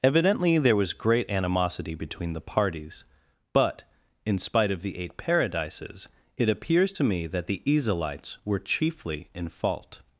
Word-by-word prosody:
Evidently 165 Hz, +4 st, +5 dB
there 130 Hz, -7 st, +6 dB
was 100 Hz, -4 st, +1 dB
great 115 Hz, +6 st, +2 dB
animosity 90 Hz, -3 st, 0 dB
between 80 Hz, +1 st, -6 dB
the 80 Hz, -, -7 dB
parties, 85 Hz, -8 st, -2 dB, 0.5 s
but, -, -, +3 dB, 0.4 s
in 105 Hz, -2 st, +1 dB
spite 105 Hz, +2 st, +2 dB
of 95 Hz, -4 st, -3 dB
the 100 Hz, -2 st, -6 dB
Eight 90 Hz, -1 st, -7 dB
Paradises, 85 Hz, -, -1 dB, 0.3 s
it 115 Hz, -, +3 dB
appears 170 Hz, -, +3 dB
to 175 Hz, -, -3 dB
me 90 Hz, -9 st, +1 dB
that 85 Hz, +2 st, -4 dB
the 100 Hz, -, -3 dB
Ezelites 100 Hz, -, 0 dB
were 105 Hz, -1 st, 0 dB
chiefly 125 Hz, -, -2 dB
in 85 Hz, -1 st, -6 dB
fault. -, -, -5 dB
100 Hz, 155 wpm, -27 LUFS, 85-130 Hz, 0.5 s, there